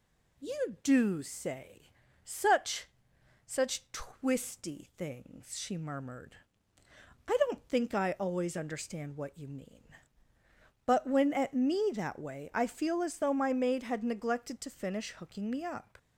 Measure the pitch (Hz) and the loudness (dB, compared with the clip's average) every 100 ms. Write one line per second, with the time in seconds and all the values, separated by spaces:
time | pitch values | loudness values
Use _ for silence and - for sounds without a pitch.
0 | _ _ _ _ 294 587 480 190 - 269 | _ _ _ _ -8 -4 -4 -4 4 4
1 | 220 170 135 - 170 131 - - - _ | 4 0 -6 -8 -8 -8 -12 -20 -20 _
2 | _ _ - - 415 359 - - - _ | _ _ -14 0 4 4 4 -8 -10 _
3 | _ _ _ _ - - 262 - _ - | _ _ _ _ -6 0 0 -2 _ -12
4 | - - 262 254 - - 170 143 - - | -12 -4 0 2 0 -10 -10 -10 -14 -8
5 | 165 123 - - - - - 180 156 139 | -8 -8 -14 -20 -14 -10 -6 -6 -4 -6
6 | 131 123 - - _ _ _ _ _ - | -8 -12 -16 -20 _ _ _ _ _ -20
7 | - - - 494 554 - - 247 240 214 | -20 -16 -2 4 4 2 0 0 2 2
8 | 190 - 190 180 175 170 156 156 - 165 | 2 0 0 0 0 -2 -6 -8 -8 -8
9 | 147 143 143 - 139 139 - - - - | -8 -6 -8 -8 -12 -12 -14 -20 -20 -20
10 | _ _ _ _ _ _ - _ - 254 | _ _ _ _ _ _ -20 _ 4 4
11 | 254 269 285 277 269 254 262 370 427 208 | 6 6 6 4 2 4 4 4 2 2
12 | 156 - 147 139 147 - 247 - 311 339 | -4 -4 -8 -8 -6 0 0 0 0 0
13 | 349 - 285 277 269 254 254 262 247 247 | -2 0 2 4 2 4 2 2 0 -2
14 | 233 220 233 240 - 240 269 - 190 202 | -2 -2 0 -2 -2 -10 -10 -6 -4 -4
15 | - - 170 - 208 233 349 - - - | -6 -12 -12 -6 -4 -4 -4 -8 -12 -20
16 | _ | _